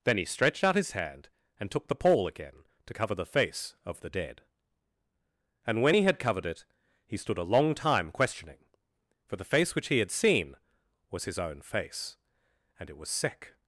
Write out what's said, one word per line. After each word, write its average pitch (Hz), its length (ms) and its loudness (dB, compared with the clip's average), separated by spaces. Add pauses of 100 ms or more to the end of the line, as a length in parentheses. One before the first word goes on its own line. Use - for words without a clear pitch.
Then 117 140 2
he 87 80 0
stretched - 380 0
out 190 120 4
his 202 160 0
hand 73 380 -8 (300)
and 101 100 -6
took - 180 -4
the - 80 -2
pall 139 320 4
again 73 360 -10 (220)
to - 80 -14
cover 104 220 -2
the 87 100 -2
face - 500 0 (100)
of 87 160 -8
the 82 80 -10
dead. 76 320 -6 (1200)
And 113 160 0
when 147 140 6
he 208 100 4
had 190 160 2
covered 98 260 0
it 82 200 -6 (400)
he 104 120 -8
stood 101 200 -4
a 87 60 -4
long 135 320 4
time 101 360 0
questioning: - 480 -4 (680)
for - 80 -6
the 92 100 -10
face 160 300 0
which 156 120 -2
he 135 120 2
had 101 120 2
seen 98 440 2 (560)
was 87 140 -6
his 92 140 -6
own 78 220 -6
face, - 560 -8 (640)
and 80 100 -12
it 73 80 -14
was 78 120 -12
sick - 440 -6 (160)